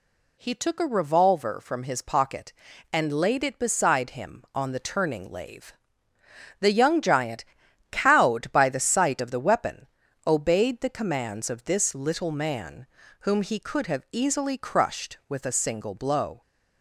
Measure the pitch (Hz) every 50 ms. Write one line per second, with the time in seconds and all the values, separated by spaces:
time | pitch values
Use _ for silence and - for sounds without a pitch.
0 | _ _ _ _ _ _ _ _ - 240 240 _ - 330 330 - 339 294 233 196
1 | 160 139 156 170 185 190 190 151 127 110 98 98 - - 135 123 127 139 127 123
2 | - - - 143 135 - - - - - _ _ - - - - - _ - 165
3 | 156 151 143 147 170 202 254 269 294 277 - _ 240 226 - - 208 175 151 131
4 | 127 - - 131 101 - - 127 - _ - 135 135 131 131 127 _ - - 202
5 | 190 160 123 98 90 - - 90 85 - - - - - _ _ _ _ _ _
6 | _ _ _ _ _ _ - - - - - _ 190 208 208 220 247 294 339 320
7 | - 190 156 131 123 113 113 - - _ _ _ _ _ _ _ _ _ - -
8 | - 262 294 294 190 131 117 117 - 135 - 151 139 135 131 131 - - - 196
9 | 180 151 127 - 123 117 127 123 131 180 220 233 - 104 - - - _ _ _
10 | _ _ _ _ _ 160 156 151 147 170 170 190 226 262 254 - - 254 - -
11 | 226 185 151 131 120 110 101 107 113 - 123 117 _ - 175 208 - - - 135
12 | 135 151 170 - 185 165 151 143 151 156 143 117 90 - 143 156 - _ _ _
13 | - - _ _ - 196 202 208 196 - 226 202 _ - - 302 262 175 151 131
14 | _ _ - 226 262 285 - 294 277 277 269 - - - - 185 113 - - -
15 | - - - _ _ _ 139 131 - 131 - - - 139 113 110 104 110 95 98
16 | 131 135 147 143 113 76 80 - _ _ _ _ _ _ _ _